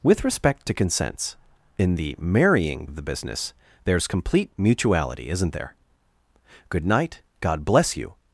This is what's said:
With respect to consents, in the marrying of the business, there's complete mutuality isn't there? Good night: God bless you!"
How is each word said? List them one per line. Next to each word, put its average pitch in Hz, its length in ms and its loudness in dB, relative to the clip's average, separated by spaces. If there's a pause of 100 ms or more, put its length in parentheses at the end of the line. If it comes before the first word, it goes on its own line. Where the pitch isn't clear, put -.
With 190 200 4
respect 151 420 -2
to - 80 -4
consents, - 640 -4 (420)
in 90 180 2
the 76 220 -4
marrying 92 720 2
of 71 120 -12
the 78 60 -10
business, 67 520 -8 (300)
there's 90 240 2
complete 170 500 0
mutuality 82 720 2
isn't 87 240 0
there? - 240 -10 (920)
Good 82 160 -2
night: 113 380 0 (180)
God 80 240 -2
bless 135 320 2
you!" - 180 -10 (200)